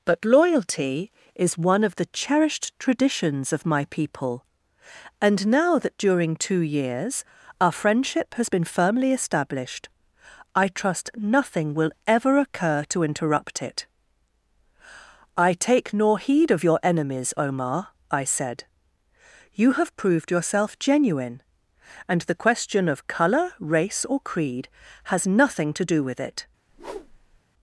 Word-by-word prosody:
But 175 Hz, +4 st, 0 dB
loyalty 220 Hz, -, +3 dB, 0.2 s
is 175 Hz, -2 st, 0 dB
one 185 Hz, +5 st, +3 dB
of 205 Hz, -5 st, 0 dB
the 175 Hz, -, -3 dB
cherished 300 Hz, +2 st, 0 dB
traditions 195 Hz, -, 0 dB
of 160 Hz, +1 st, -3 dB
my 145 Hz, -3 st, +1 dB
people, 135 Hz, -5 st, -6 dB, 0.8 s
and 205 Hz, -1 st, +3 dB
now 305 Hz, +9 st, +4 dB
that 245 Hz, -, -4 dB
during 175 Hz, -5 st, +1 dB
two 180 Hz, +2 st, -1 dB
years 150 Hz, -, -3 dB, 0.4 s
our -, -, +5 dB
friendship 255 Hz, +10 st, 0 dB
has 235 Hz, -2 st, -1 dB
been 185 Hz, -5 st, 0 dB
firmly 225 Hz, +11 st, +1 dB
established 140 Hz, -, -3 dB, 0.7 s
I 190 Hz, +1 st, +4 dB
trust 190 Hz, -1 st, -3 dB
nothing 210 Hz, -, 0 dB
will 160 Hz, 0 st, +1 dB, 0.2 s
ever 235 Hz, +5 st, +4 dB
occur 165 Hz, -, -1 dB
to 180 Hz, -, 0 dB
interrupt 150 Hz, -1 st, -2 dB
it." -, -, -7 dB, 1.5 s
"I 175 Hz, +1 st, +5 dB
take 240 Hz, +6 st, +1 dB
nor 215 Hz, +1 st, +3 dB
heed 290 Hz, -, +3 dB
of 180 Hz, -, +2 dB
your 165 Hz, -2 st, +3 dB
enemies, 140 Hz, -8 st, 0 dB
Omar," 140 Hz, +6 st, -3 dB, 0.2 s
I 140 Hz, -2 st, -1 dB
said. 130 Hz, -3 st, -2 dB, 0.9 s
"You 240 Hz, +6 st, +4 dB
have 345 Hz, +3 st, -1 dB
proved 175 Hz, -5 st, -1 dB
yourself 205 Hz, +4 st, 0 dB
genuine, 150 Hz, -, +1 dB, 0.7 s
and 175 Hz, -2 st, +1 dB
the 175 Hz, -1 st, -4 dB
question 210 Hz, -5 st, +1 dB
of 140 Hz, -, -4 dB
colour, 290 Hz, -, +1 dB
race, 165 Hz, +6 st, 0 dB
or 275 Hz, +2 st, -2 dB
creed 135 Hz, -, -5 dB, 0.4 s
has 190 Hz, +1 st, 0 dB
nothing 170 Hz, -, +3 dB
to 185 Hz, -, -2 dB
do 165 Hz, -4 st, +1 dB
with 130 Hz, -1 st, -7 dB
it." 470 Hz, 0 st, -8 dB
180 Hz, 130 wpm, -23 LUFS, 150-235 Hz, 1.5 s, our